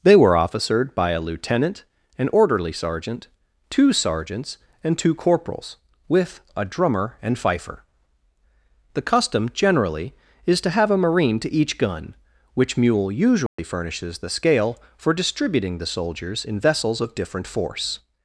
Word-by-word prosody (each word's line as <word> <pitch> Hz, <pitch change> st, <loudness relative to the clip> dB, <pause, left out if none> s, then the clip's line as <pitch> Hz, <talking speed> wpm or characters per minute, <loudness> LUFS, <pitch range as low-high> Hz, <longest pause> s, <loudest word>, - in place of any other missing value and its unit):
They 195 Hz, +2 st, +11 dB
were 90 Hz, -, +8 dB
officered 110 Hz, +9 st, 0 dB
by 90 Hz, -1 st, +1 dB
a 85 Hz, -1 st, -2 dB
Lieutenant, 120 Hz, -, -2 dB, 0.3 s
an 130 Hz, +2 st, 0 dB
Orderly 200 Hz, -, +4 dB
Sergeant, 85 Hz, +9 st, -6 dB, 0.4 s
two 275 Hz, -1 st, +5 dB
Sergeants, 100 Hz, -, -2 dB, 0.2 s
and 160 Hz, 0 st, 0 dB
two 165 Hz, -1 st, +3 dB
Corporals, 170 Hz, +1 st, -1 dB, 0.3 s
with 180 Hz, +2 st, +1 dB, 0.2 s
a 105 Hz, -, -2 dB
drummer 110 Hz, -, -1 dB
and 120 Hz, +4 st, -2 dB
fifer. -, -, -3 dB, 1.1 s
The -, -, -2 dB
custom, 240 Hz, -, +1 dB
generally, 130 Hz, -, +1 dB, 0.3 s
is 175 Hz, 0 st, +3 dB
to 190 Hz, -, 0 dB
have 215 Hz, +1 st, +3 dB
a 200 Hz, -, +4 dB
marine 165 Hz, -10 st, +3 dB
to -, -, -6 dB
each 155 Hz, -1 st, +1 dB
gun; 80 Hz, -, -4 dB, 0.4 s
which 130 Hz, +1 st, +1 dB
mule 105 Hz, -5 st, +3 dB
usually 215 Hz, -, +1 dB
furnishes 85 Hz, 0 st, -7 dB
the 85 Hz, -, -10 dB
scale 120 Hz, -, +2 dB, 0.2 s
for 160 Hz, -, +1 dB
distributing 165 Hz, -, -1 dB
the 85 Hz, -1 st, -4 dB
soldiers 85 Hz, +5 st, -5 dB
in 105 Hz, -2 st, -6 dB
vessels 115 Hz, -7 st, +2 dB
of 115 Hz, -1 st, -5 dB
different 95 Hz, -1 st, -6 dB
force. -, -, -4 dB
120 Hz, 150 wpm, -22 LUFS, -, 1.1 s, They